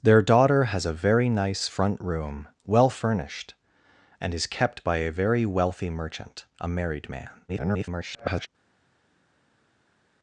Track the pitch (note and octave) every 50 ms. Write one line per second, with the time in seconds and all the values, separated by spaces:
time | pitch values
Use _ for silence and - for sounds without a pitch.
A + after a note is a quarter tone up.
0 | - A#2+ A2 A2 G2+ - A2+ A#2+ C3 C#3 C#3+ C#3 C3+ A2 G2 F#2 D#2+ E2+ D#2+ E2
1 | F2 G2+ A2 A#2+ B2 B2 A#2 G#2 G2 G2 G2 - - - - - F#2+ G2+ G2+ -
2 | - F2+ E2 D#2+ D#2 D2 C#2+ D2 D2 - _ _ _ F#2+ G2+ A#2 B2+ C3 - -
3 | - A2+ A2 F#2+ D2 - - - - - - _ _ _ _ _ _ _ _ _
4 | _ _ _ _ F#2 F#2 E2+ E2 - - - - B2+ A#2+ - - _ F2 E2+ E2
5 | D#2+ D#2+ D#2 F2 F#2+ G#2+ A#2+ A#2+ A#2 G#2 F2+ F#2 F2+ F#2 F2+ - F#2+ F2 D#2+ D#2+
6 | D#2+ D#2 - - - - _ - - _ _ _ - F2 F2 F2 F2 E2+ D#2 D2
7 | - - C2+ C2 B1 - - - _ - F2+ - D2 F#2 G#2 F#2 G2 - F2 F2
8 | - - - - - - F2+ - - - _ _ _ _ _ _ _ _ _ _
9 | _ _ _ _ _ _ _ _ _ _ _ _ _ _ _ _ _ _ _ _
10 | _ _ _ _